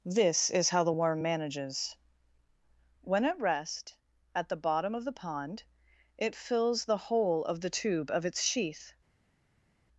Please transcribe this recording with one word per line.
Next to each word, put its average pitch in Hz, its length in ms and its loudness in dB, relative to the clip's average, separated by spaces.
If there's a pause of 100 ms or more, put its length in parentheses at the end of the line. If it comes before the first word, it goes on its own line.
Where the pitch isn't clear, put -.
This 180 460 4
is 180 200 2
how 175 140 4
the 165 80 4
Worm 160 360 2
manages. 147 720 -4 (1040)
When 196 240 2
at 339 140 0
rest, 160 560 -2 (400)
at 175 140 -2
the 180 80 -2
bottom 165 380 0
of 240 100 -6
the 269 80 -4
pond, 156 520 -8 (520)
it 220 180 -2
fills 233 500 0
the 214 120 2
whole 196 480 2
of 170 160 -2
the 180 80 -4
tube 170 400 0
of 165 160 0
its 175 160 -2
sheath. - 540 -2 (1040)